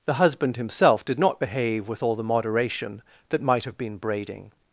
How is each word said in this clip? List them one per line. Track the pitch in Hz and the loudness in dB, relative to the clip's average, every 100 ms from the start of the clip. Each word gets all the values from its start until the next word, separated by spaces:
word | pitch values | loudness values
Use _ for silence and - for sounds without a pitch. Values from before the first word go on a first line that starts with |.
| - | -2
The | |
husband | 135 180 139 139 120 | 4 2 4 -2 -2
himself | 113 - 175 107 | -6 4 6 6
did | - 131 | 0 2
not | 185 - | 2 2
behave | 127 131 117 110 101 | -4 -2 -2 -2 -4
with | 110 | -4
all | 120 | -2
the | 110 | -2
moderation | 110 117 110 110 120 - 110 107 _ _ _ | 0 0 0 0 -2 -4 -8 -12 _ _ _
that | 151 | -2
might | 139 123 | 2 0
have | 127 - | -2 -8
been | 117 101 | -8 -6
braiding. | 110 104 101 101 101 _ _ | -4 -4 -6 -12 -16 _ _